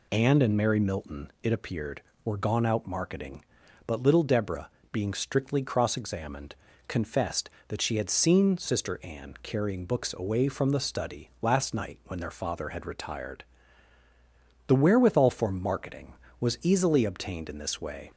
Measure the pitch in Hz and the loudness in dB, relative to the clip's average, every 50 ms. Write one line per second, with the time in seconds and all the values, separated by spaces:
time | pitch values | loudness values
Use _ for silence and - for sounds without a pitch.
0 | _ _ 104 107 113 127 143 147 131 107 104 104 107 110 107 107 104 98 95 98 | _ _ 0 4 6 6 6 6 6 4 4 2 2 4 4 4 2 2 0 -2
1 | - - 76 71 71 - _ _ - 117 113 - - - 95 80 73 71 71 - | -4 -8 -12 -12 -12 -14 _ _ 0 0 0 0 -2 -8 -8 -6 -6 -8 -8 -10
2 | _ _ _ _ _ 113 104 98 - 107 110 117 117 113 110 113 - 95 87 92 | _ _ _ _ _ -6 -4 -2 0 0 2 2 2 2 2 0 -2 -4 -6 -6
3 | 92 - - 73 - 67 69 73 - _ _ _ _ - - - _ - 110 117 | -6 -6 -8 -10 -10 -10 -12 -14 -18 _ _ _ _ -20 -20 -16 _ -4 -4 2
4 | 127 139 151 170 160 131 135 120 107 98 82 73 78 - _ _ _ _ - 110 | 4 6 6 6 4 4 2 2 2 -2 -6 -6 -6 -14 _ _ _ _ -4 -2
5 | 104 101 98 - - _ - 131 135 - 147 143 131 - - 123 120 110 - 127 | -2 -2 -4 -6 -8 _ -2 -2 -2 0 -4 -4 -4 0 2 2 2 2 0 -4
6 | 107 - - 82 78 76 71 71 73 73 - _ _ _ - _ _ - - 117 | -6 -8 -8 -8 -8 -10 -10 -12 -12 -14 -16 _ _ _ -20 _ _ -4 -2 -2
7 | 107 - - 139 117 90 - - - - - - _ _ 107 101 - - 113 107 | -2 0 0 -2 0 0 -4 -6 -6 -8 -18 -20 _ _ -6 -4 -2 -2 0 -2
8 | 104 - - - - - 175 190 196 196 190 170 - - 123 - - - 92 - | -2 -2 0 2 4 6 6 6 6 4 2 0 -2 -2 -2 -2 -2 -4 -8 -8
9 | - 87 78 71 69 69 69 - - - - 107 104 104 95 90 90 87 123 123 | -8 -12 -12 -12 -14 -14 -16 -14 -10 -6 -4 -2 -2 -2 -4 -4 -4 -4 -4 -4
10 | - - - 87 92 98 107 120 131 143 - - 139 135 143 135 - - - - | -4 -8 -8 -6 -4 -2 0 2 0 0 0 0 0 2 2 0 -2 -4 -6 -6
11 | 82 - - 73 - _ _ _ - 113 123 135 131 - - 107 98 - 80 _ | -6 -6 -10 -14 -16 _ _ _ 2 2 2 2 2 0 -4 -4 -6 -6 -10 _
12 | _ - 95 87 85 80 - - 98 85 85 80 78 76 82 90 87 90 82 - | _ -8 -6 -6 -6 -8 -8 -6 -4 -4 -4 -4 -6 -6 -6 -8 -8 -8 -10 -8
13 | - - 76 71 64 67 67 - - _ _ _ _ _ _ _ _ _ _ _ | -8 -8 -8 -8 -8 -10 -12 -14 -18 _ _ _ _ _ _ _ _ _ _ _
14 | _ _ _ _ _ _ _ _ _ _ _ _ _ - 131 135 143 170 214 254 | _ _ _ _ _ _ _ _ _ _ _ _ _ 4 4 6 6 6 6 6
15 | 247 214 - 147 135 123 - - 117 101 95 92 92 98 95 - - - - 71 | 6 6 6 6 4 4 4 2 -2 -2 -2 -2 -2 -2 -2 -2 -4 -10 -14 -14
16 | 69 - - - - - - _ 123 120 - - - 170 196 185 185 175 156 139 | -16 -18 -20 -20 -20 -20 -8 _ -2 -2 -2 0 2 2 4 4 4 4 4 4
17 | 113 101 92 - - 92 92 82 80 78 73 76 73 71 - - 82 73 71 71 | 4 2 -2 -6 -8 -6 -6 -6 -6 -8 -10 -8 -8 -8 -8 -6 -8 -8 -8 -10
18 | 69 69 _ | -14 -16 _